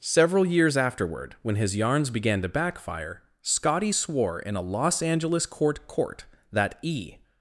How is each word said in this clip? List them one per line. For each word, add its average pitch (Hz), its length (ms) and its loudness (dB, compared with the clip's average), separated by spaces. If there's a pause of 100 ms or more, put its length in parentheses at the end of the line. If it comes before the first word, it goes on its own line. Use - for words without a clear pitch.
Several 175 400 4
years 170 340 4
afterward 82 640 -2
when 104 140 0
his 104 180 0
yarns 127 340 2
began 110 320 0
to 92 80 -2
backfire, 87 720 -6 (220)
Scotty 185 500 0
swore 117 480 0
in 104 160 -6
a 92 60 -2
Los 110 420 0
Angeles 165 420 0
court - 440 -2
court - 340 -4 (300)
that 101 300 0
E. 143 340 -6 (240)